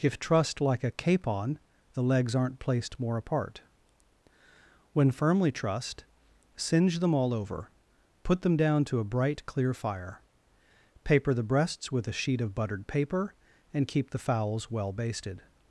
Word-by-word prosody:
If 140 -7 +2
trussed 160 -3 +3
like 135 -4 +1
a 125 - +1
capon, 140 - 0 0.3
the 130 - -3
legs 125 -1 +2
aren't 130 0 0
placed 125 -1 -3
more 115 -2 -2
apart. 110 - -4 1.3
When 140 -3 +6
firmly 155 +5 +3
trussed, - - -5 0.5
singe 170 +1 +3
them 175 -2 +3
all 125 -4 +2
over; 105 -3 -7 0.5
put 180 0 +2
them 175 -3 +3
down 155 -2 +4
to 125 -1 -1
a - - 0
bright 130 +7 -1
clear 130 -3 -1
fire, 95 -6 -7 0.8
paper 140 -2 +4
the 120 - 0
breasts 140 +10 0
with 125 -4 -2
a - - -2
sheet 125 +2 -1
of 105 -4 -4
buttered 105 -2 -4
paper, 185 - -1 0.4
and 140 -3 +1
keep 140 0 -1
the - - -4
fowls 110 -5 -2
well 100 -4 -3
basted. 105 -3 -6
130 Hz, 155 wpm, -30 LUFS, 115-150 Hz, 1.3 s, When